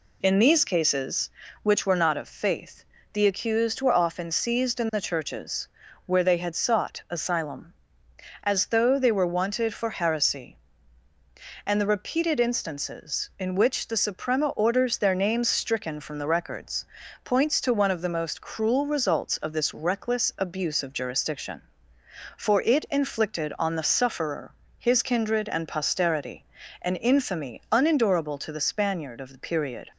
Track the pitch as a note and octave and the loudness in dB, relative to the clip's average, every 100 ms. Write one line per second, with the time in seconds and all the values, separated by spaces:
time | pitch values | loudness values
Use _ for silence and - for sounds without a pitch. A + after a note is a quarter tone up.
0 | _ _ F#3+ G3 B3 E4 - F3 D#3 C#3 | _ _ 2 6 6 4 2 0 0 -2
1 | C3+ - - - - - G#3 G#3 - F3+ | -4 -6 -6 -10 -20 -4 2 2 2 2
2 | E3 D3 - - G#3 B2+ - - _ _ | 2 0 -6 -2 0 0 -6 -20 _ _
3 | _ G#3 G3+ F#3+ A3+ A3 A3+ - C4 F3+ | _ 2 2 2 -2 0 0 0 2 4
4 | E3+ - E3+ - A#3+ A#3+ B3+ B3 A3+ G#3+ | 2 -2 -4 -4 0 0 0 -2 -2 -2
5 | - E3 - A#2 D#2 - - _ - - | -2 -4 -4 -8 -6 -8 -10 _ -20 -20
6 | - F#3 F3 F3 F3 - - A3 C#3+ - | 0 2 4 2 0 -4 0 2 0 -8
7 | - E3 - E3+ D3+ C3 E3 _ _ _ | -8 -6 -2 -2 -2 -8 -14 _ _ _
8 | _ - - - G#3 G3 - A3+ A#3+ C4+ | _ -20 -20 -6 -2 0 2 2 4 4
9 | B3 G3+ F3 F3 F#3+ G#3 A3+ - A3+ - | 4 2 2 0 -2 -2 -4 -2 -6 0
10 | E3+ D#3 - C#3 A2+ - _ _ _ - | 0 2 -2 -4 -12 -20 _ _ _ -20
11 | _ _ _ - - - - G#3 G3+ G#3 | _ _ _ -20 -18 -10 0 2 2 0
12 | - D#4+ E4+ C4+ A#3+ A#3+ F3 C#3+ - - | 0 -2 0 2 2 0 -6 -6 -8 -10
13 | - - - - F#3 F#3 B3 - - A3 | -8 -6 -8 -6 -2 4 2 2 -4 -2
14 | - F#3+ - C4 D4 - A3 A#3+ B3+ - | -2 -4 -2 0 0 2 2 4 2 2
15 | G3 F#3 G3+ A#3 A#3 - - A3 E3 D3+ | 2 4 2 2 0 -2 -2 -2 -2 -8
16 | - D3 D3 E3+ - A2+ - - - - | -8 -4 0 0 0 -10 -8 -10 -10 -18
17 | - - - B3+ D4+ - - G#3+ G3 F3 | -20 -18 0 2 2 0 0 2 2 2
18 | F3 E3 E3 - - - A3 B3+ C#4+ D4 | -2 -2 -4 -6 -10 -2 2 2 2 0
19 | G3 D#3 - - D#3 D#3 D3+ D3+ D#3+ G3 | 2 0 0 -6 -2 -2 -4 -2 -2 -2
20 | - A#3+ - - F#3 F3 F3 D3+ C3+ C#3 | -2 -2 -2 -2 -4 -2 -2 -2 -6 -6
21 | B2+ B2+ - D3 - D#2+ _ _ _ _ | -4 -2 -4 -6 -8 -10 _ _ _ _
22 | _ - - - - G3+ - C#4+ - C#4+ | _ -18 -18 -6 2 4 4 2 2 -2
23 | C#4 - A3 - D3+ - D#3+ E3 - - | 0 0 -2 -2 -6 -2 -2 0 -2 0
24 | D3 - D#3 C#3 - - _ _ A#3+ B3 | 0 0 -4 -6 -10 -20 _ _ 2 2
25 | - A#3+ G#3+ A3 G#3 D#3+ E3 D#3 - - | 2 0 2 0 0 -4 -2 -4 -2 0
26 | F3 D#3 C3 F#2 _ - - - F3+ F#3 | 2 0 -4 -14 _ -20 -20 -8 -4 0
27 | A#3 C#4 - E3+ C3+ A2+ _ A#3 D4+ D4+ | 4 2 2 -4 -6 -12 _ 2 4 4
28 | A3 F3+ D3+ C#3+ - D3+ - - G3+ F#3 | 4 4 0 -6 -6 -4 -4 0 0 0
29 | C#3+ A#2+ C3 C3+ - E3 C#3+ A#2 - | -6 -10 -12 -12 -2 -2 -2 -6 -12